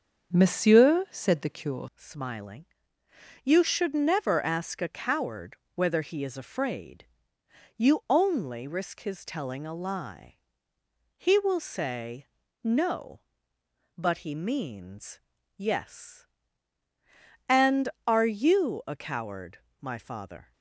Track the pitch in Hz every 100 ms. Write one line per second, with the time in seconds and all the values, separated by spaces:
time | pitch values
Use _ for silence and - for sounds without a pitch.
0 | _ _ _ 175 185 - 214 220 269 339
1 | 381 - - 160 147 - 151 127 117 _
2 | - 147 127 113 101 113 170 _ _ _
3 | _ _ - - - 320 339 - 339 294
4 | 294 392 - 165 151 165 - - 170 -
5 | - 302 139 107 87 - _ - 180 160
6 | 147 156 139 135 - - 269 135 76 71
7 | - _ _ _ _ _ _ - 233 302
8 | - 285 392 311 143 117 135 175 196 -
9 | 208 190 - 165 135 131 156 165 185 196
10 | 123 76 60 _ _ _ _ _ _ _
11 | _ _ - 403 403 359 - - 143 123
12 | 117 123 - _ _ _ 226 233 320 -
13 | - - _ _ _ _ _ _ _ -
14 | 175 165 156 147 185 285 160 101 90 202
15 | - - _ _ _ - 202 165 - -
16 | - - _ _ _ _ _ _ _ _
17 | _ _ _ _ - 262 269 269 254 -
18 | - 226 226 202 277 392 294 139 - 143
19 | - 127 113 98 90 - _ _ 135 117
20 | - 117 98 85 - _